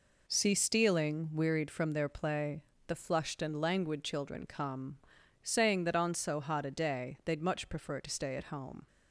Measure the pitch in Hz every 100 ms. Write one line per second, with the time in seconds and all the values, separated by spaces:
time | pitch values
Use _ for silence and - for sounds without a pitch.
0 | _ _ _ - 208 202 - 220 220 175
1 | 151 156 160 156 160 160 151 - 160 151
2 | 147 - 156 151 147 151 - _ - 165
3 | - 165 - - 156 151 160 190 165 151
4 | - 151 139 - - - 143 131 131 143
5 | - - _ _ - - 220 190 170 170
6 | 175 170 - 151 143 151 139 135 160 127
7 | 123 143 - 156 175 - - 165 - 139
8 | - - 143 131 - 147 131 - - _
9 | _